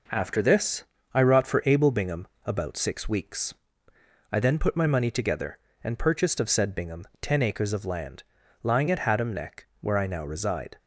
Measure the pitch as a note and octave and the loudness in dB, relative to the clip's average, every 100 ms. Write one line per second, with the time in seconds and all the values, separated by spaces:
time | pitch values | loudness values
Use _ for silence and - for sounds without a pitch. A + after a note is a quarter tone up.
0 | _ A2+ - A2+ G#2+ G3+ - - - _ | _ -4 0 2 4 4 2 -8 -12 _
1 | _ C3 C3 C3 - - - C#3+ D3 A2 | _ 2 6 6 4 0 4 4 4 2
2 | F#2 E2+ F#2 _ - G2+ D2+ - - - | -2 -6 -10 _ -4 -4 -4 -4 -6 -4
3 | - G#2+ - - - - _ _ _ _ | -4 -4 -4 -10 -10 -10 _ _ _ _
4 | _ _ _ G#2+ B2 D3+ F3 E3+ D#3+ C3+ | _ _ _ 0 2 4 2 2 2 2
5 | A#2+ - G#2 D#2 D2+ - _ _ A2+ A#2+ | 2 0 -2 -2 -6 -10 _ _ -8 -2
6 | D#3 E3 E3+ - A2+ - G2+ F#2+ E2+ E2 | 0 0 -2 0 0 0 0 -2 -8 -10
7 | F2+ _ - D3 A#2 - G#2 G2+ G2+ F2 | -14 _ -2 0 0 0 -2 -2 -4 -6
8 | C#2+ C2 - _ _ _ A2+ A#2+ D3+ F3+ | -6 -12 -20 _ _ _ 0 0 0 -2
9 | - G#2+ A#2 F#2+ D2 - - _ G#2 G2+ | 0 0 0 -4 -8 -14 -20 _ -2 0
10 | F#2+ F2 D2 D#2+ G#2 E2+ B1+ - | 0 -4 -6 -4 -4 -4 -8 -16